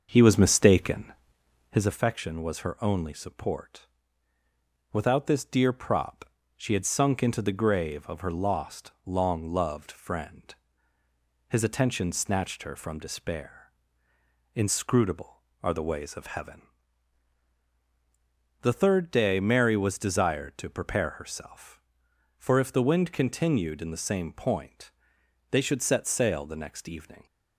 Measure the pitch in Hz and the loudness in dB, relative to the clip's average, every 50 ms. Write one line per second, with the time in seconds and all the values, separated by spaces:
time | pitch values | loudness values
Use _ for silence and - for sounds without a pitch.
0 | _ - - 123 120 113 104 - 98 - - - - 104 95 90 - - 87 - | _ 6 8 10 10 10 10 8 6 6 6 8 8 8 8 8 4 -2 -4 -4
1 | 107 - - _ _ _ _ _ _ _ _ _ _ _ - 113 98 101 - - | -6 -16 -20 _ _ _ _ _ _ _ _ _ _ _ -2 0 0 0 -2 0
2 | - 117 - - - - 80 82 80 82 80 - - 92 - - 113 104 101 92 | -2 -2 -2 -4 -10 -8 -8 -6 -6 -6 -8 -6 -8 -8 -6 -2 -2 -2 0 -2
3 | 80 78 71 - - - - - - 107 85 - - _ - - - _ _ _ | -4 -6 -10 -12 -14 -16 -16 -8 -6 -6 -6 -6 -10 _ -20 -20 -20 _ _ _
4 | _ _ _ _ _ _ _ _ _ _ _ _ _ _ _ _ _ _ - 107 | _ _ _ _ _ _ _ _ _ _ _ _ _ _ _ _ _ _ -4 -2
5 | 104 123 127 143 - - 151 135 - _ - 131 127 127 127 - - - 113 82 | 0 2 0 0 2 0 -2 -2 -2 _ 0 2 2 2 0 -2 -2 -2 0 0
6 | - - - _ - _ _ _ _ _ _ _ - - 101 98 98 - - - | 0 -4 -12 _ -20 _ _ _ _ _ _ _ -4 -2 -2 -2 -2 -2 -2 0
7 | 139 139 131 - 127 120 113 - 104 101 98 95 110 107 101 90 82 78 76 73 | 0 0 0 0 0 -2 -2 -2 -4 -4 -2 0 0 2 2 0 -2 -4 -6 -10
8 | - - 85 80 - 90 85 87 95 101 95 80 73 - - - _ - _ _ | -10 -12 -12 -8 -6 -6 -4 -2 -2 -2 -2 -2 -4 -8 -14 -18 _ -20 _ _
9 | _ 95 92 92 92 92 87 80 80 82 85 92 87 78 76 76 - - - - | _ -4 -2 0 0 0 0 -2 -4 -2 0 0 0 0 -4 -10 -12 -18 -20 -20
10 | - - 90 82 76 - - - _ - - _ _ _ _ _ _ _ _ _ | -8 -6 -6 -6 -6 -10 -16 -20 _ -20 -20 _ _ _ _ _ _ _ _ _
11 | _ _ _ _ _ _ _ _ _ _ - 117 107 107 - - 131 123 - - | _ _ _ _ _ _ _ _ _ _ -2 0 0 0 0 0 0 0 0 -2
12 | 98 87 85 - - - 101 95 92 - - - - - 69 - - 85 78 80 | -4 -4 -2 -4 -2 -2 -2 -2 -2 -4 -8 -12 -12 -12 -12 -10 -10 -10 -10 -10
13 | 80 78 - - _ - 85 78 69 - - - - _ _ _ _ _ _ _ | -10 -12 -12 -8 _ -6 -6 -6 -10 -14 -20 -20 -20 _ _ _ _ _ _ _
14 | _ _ _ _ _ _ _ _ _ _ _ 120 107 98 - - - - 127 123 | _ _ _ _ _ _ _ _ _ _ _ -2 -2 0 -2 -4 -2 2 4 4
15 | 113 95 82 - - - - _ _ _ _ _ - 90 82 80 78 80 78 73 | 4 4 -2 -6 -10 -18 -18 _ _ _ _ _ -4 -2 -2 -2 -2 -4 -4 -4
16 | 73 - - - - - - - 76 - 78 82 _ _ _ _ _ _ _ _ | -6 -10 -14 -14 -14 -10 -10 -10 -10 -10 -18 -20 _ _ _ _ _ _ _ _
17 | _ _ _ _ _ _ _ _ _ _ _ _ _ _ _ _ _ _ _ _ | _ _ _ _ _ _ _ _ _ _ _ _ _ _ _ _ _ _ _ _
18 | _ _ _ _ _ _ _ _ _ _ _ _ - 123 120 - 196 196 190 190 | _ _ _ _ _ _ _ _ _ _ _ _ -2 -2 0 2 4 4 4 2
19 | 175 165 - 120 110 98 95 95 95 104 120 127 120 117 110 104 98 98 - - | 0 0 0 2 4 4 2 2 2 2 4 4 4 4 4 2 2 0 -2 -2
20 | - 101 87 101 95 85 78 73 73 73 _ - - 85 - - 85 - - 104 | -4 -2 0 2 2 2 0 -4 -8 -12 _ -14 -14 -10 -10 -10 -10 -4 -2 -2
21 | 87 73 - - - - - - - - - - - - - _ _ _ _ _ | -2 -2 -6 -10 -14 -14 -14 -14 -14 -18 -20 -20 -20 -20 -20 _ _ _ _ _
22 | _ _ _ _ _ _ _ _ - - 131 131 131 - - 135 123 135 165 180 | _ _ _ _ _ _ _ _ 0 2 2 2 2 2 0 2 2 4 2 2
23 | 180 165 - - 135 123 - - 165 170 151 113 85 80 78 73 82 82 80 80 | 0 0 0 -2 -2 -2 0 -2 0 2 2 2 0 -2 -4 -6 -8 -8 -8 -8
24 | - - 107 92 85 80 - - - 127 110 78 64 - _ _ - - _ _ | -4 -4 -4 -4 -4 -6 -10 -6 -2 -2 -2 -2 -6 -12 _ _ -20 -20 _ _
25 | _ _ _ _ _ _ _ _ _ _ - 135 139 - 147 123 - - 135 117 | _ _ _ _ _ _ _ _ _ _ -2 -2 0 0 -4 -2 0 0 0 0
26 | - - - - 127 110 85 73 73 73 78 78 78 71 - - - 85 85 80 | 0 -4 -2 0 0 0 0 -2 -6 -8 -10 -10 -10 -12 -14 -14 -14 -12 -12 -12
27 | 76 - - - - _ _ _ _ _ _ | -14 -18 -20 -20 -20 _ _ _ _ _ _